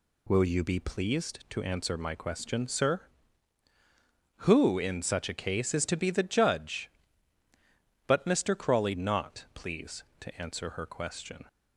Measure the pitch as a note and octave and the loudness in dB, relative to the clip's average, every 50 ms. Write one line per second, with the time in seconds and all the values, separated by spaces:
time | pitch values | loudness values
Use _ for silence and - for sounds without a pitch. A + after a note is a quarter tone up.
0 | _ _ _ _ _ - G2 F#2+ F#2 F2+ F2 F2+ E2+ - F#2 F2+ - - - - | _ _ _ _ _ 2 4 4 4 4 2 0 2 2 0 -2 -2 -4 -4 -2
1 | F#2 G#2 B2+ D#3+ E3 - - - - _ - A2+ G2 F2+ F#2 F2+ - - F2+ D#2+ | -2 0 -2 -2 -4 -6 -12 -12 -16 _ -6 -6 -4 -2 -4 -4 -2 -4 -4 -4
2 | E2 E2 D#2+ - - F2 D#2+ - - - - A#2 B2 B2+ - - - C#3 E3 F#3 | -4 -6 -6 -6 -6 -6 -6 -6 -6 -4 -2 -2 -2 -4 0 0 2 2 2 -2
3 | - _ _ _ _ _ _ _ _ _ _ _ _ _ _ _ _ _ _ _ | -6 _ _ _ _ _ _ _ _ _ _ _ _ _ _ _ _ _ _ _
4 | _ _ _ _ _ _ _ _ - E3 G#3+ C#4+ C#4 A#2+ F#2 F#2+ E2+ F#2+ F#2 F2 | _ _ _ _ _ _ _ _ 6 6 8 8 8 6 4 2 0 0 -2 -2
5 | E2+ - G2+ F#2 - - F#2 - - G2 F#2+ G#2+ B2 - - D3+ - - F3 D#3+ | -2 0 -2 -2 -2 -4 -8 -6 -4 -2 -2 -2 -2 -2 -2 -2 0 0 -2 -2
6 | F3 F#3 F3+ G3 F#3+ F#3 - A#3 A3+ D#3+ F2+ D#2 D#2 D#2+ - - - - _ _ | -2 -2 0 0 -2 0 2 4 4 4 2 0 -4 -8 -10 -10 -10 -12 _ _
7 | _ _ _ _ _ _ _ _ _ _ _ _ _ _ _ _ _ _ _ _ | _ _ _ _ _ _ _ _ _ _ _ _ _ _ _ _ _ _ _ _
8 | _ - C3 C#3+ - F3+ F3+ - - - G3 - - - B2+ A2+ G#2 G2+ G2 F2+ | _ 4 4 4 4 0 0 2 2 0 -2 0 2 4 4 4 4 2 0 0
9 | F2+ G#2 G#2 F#2+ - - _ - - _ _ - - F#2 E2 D#2 - - - - | 0 2 2 0 0 -4 _ -18 -20 _ _ -12 -8 -8 -8 -8 -10 -12 -14 -16
10 | - _ _ _ - - - - F2 E2 - - F2 E2 - - E2 - - - | -16 _ _ _ -16 -14 -10 -10 -10 -8 -8 -8 -8 -8 -8 -8 -10 -10 -8 -8
11 | E2+ F2 - - - - E2 D#2 - - _ _ _ _ _ | -8 -8 -8 -12 -14 -14 -14 -16 -16 -20 _ _ _ _ _